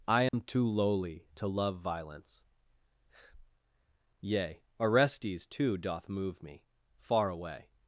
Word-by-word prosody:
I 115 +3 +6
am 125 -2 +2
too 125 0 +1
lowly 100 -6 0
to 100 - -4
love 100 -2 -1
violence. 80 -4 -8 1.8
Yea, - - -2 0.2
Orestes 115 -5 +4
too 130 -9 0
doth 85 +1 -5
move 95 -2 -5
me, 75 -3 -17 0.3
far 110 -4 +2
away. 85 -2 -9
100 Hz, 115 wpm, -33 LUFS, 85-115 Hz, 1.8 s, I